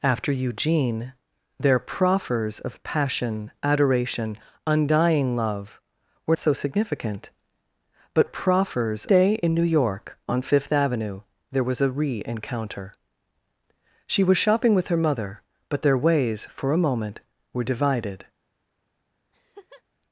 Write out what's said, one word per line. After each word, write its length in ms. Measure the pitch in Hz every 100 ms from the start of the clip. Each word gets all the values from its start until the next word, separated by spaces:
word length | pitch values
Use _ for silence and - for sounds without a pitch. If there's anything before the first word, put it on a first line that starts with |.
After 280 | 139 120 -
Eugene 800 | 135 127 110 156 165 127 113 123 - _ _ _ _
their 180 | 139 127
proffers 800 | - - 185 190 - 120 110 -
of 200 | - -
passion, 680 | - 156 139 - 120 107 107 _
adoration, 720 | 143 147 143 123 120 - 113 104 - _
undying 680 | - 156 147 151 170 156 131
love, 440 | 120 113 101 101 - _ _ _ _
were 100 | - 160
so 160 | -
significant. 800 | 139 143 196 220 - 113 101 - _ _ _ _ _ _ _ _ -
But 120 |
proffers 840 | - - - 185 190 123 113 107 -
day 280 | 185 190 214
in 100 | 165
New 160 | 165 170
York 480 | 160 117 98 - - -
on 140 | 127
Fifth 320 | - 143 -
Avenue, 480 | 147 139 120 107 98 - _ _
there 120 | 135
was 200 | 123 127
a 80 | 135
re 320 | 131 151 113
encounter. 720 | 110 113 - 117 110 - 95 _ _ _ _ _ _ _ _ _ _ _ -
She 160 | -
was 160 | 185 185
shopping 340 | - 226 240
with 160 | 196 180
her 80 | 170
mother, 460 | 160 123 98 101 _ _ _
but 140 | 143
their 140 | 147 131
ways, 520 | 151 160 120 107 -
for 180 | - 135
a 120 | 165
moment, 360 | 165 120 107 107 _ _ _
were 120 | 123
divided. 600 | 120 120 143 131 104 95 - _ _ _ _ _ _ _ _ _ _ _ _ - _ 571 _ _ _